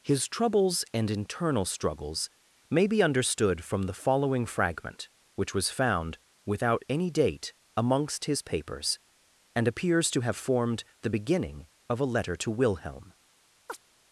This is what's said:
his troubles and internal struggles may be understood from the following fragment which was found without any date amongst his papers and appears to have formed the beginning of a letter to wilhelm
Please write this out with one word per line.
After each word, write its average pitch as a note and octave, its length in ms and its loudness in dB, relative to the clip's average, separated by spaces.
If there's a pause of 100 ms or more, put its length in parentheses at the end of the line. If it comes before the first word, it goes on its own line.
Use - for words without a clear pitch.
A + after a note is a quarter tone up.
his C#3+ 240 2
troubles G3+ 560 2 (120)
and A2 160 2
internal G#2+ 520 0
struggles D#2 680 -4 (400)
may F3 160 4
be G#3 160 4
understood A#2+ 600 2
from G2 200 -2
the F#2+ 100 -2
following C3 540 0
fragment - 640 -4 (240)
which - 180 -2
was F#2+ 160 0
found F2 480 0 (260)
without A#2 460 0
any E3+ 220 -2
date A#2 420 0 (240)
amongst C3 480 0
his C#3+ 160 -2
papers - 560 -4 (580)
and A#2 120 2
appears E3 420 2
to C3+ 120 0
have A#2+ 160 -2
formed A#2+ 460 0 (200)
the A#2 80 0
beginning G#2 580 -2 (220)
of A#2 100 0
a C3 120 0
letter F#2 260 -2
to - 120 -2
wilhelm G2 640 -2 (1000)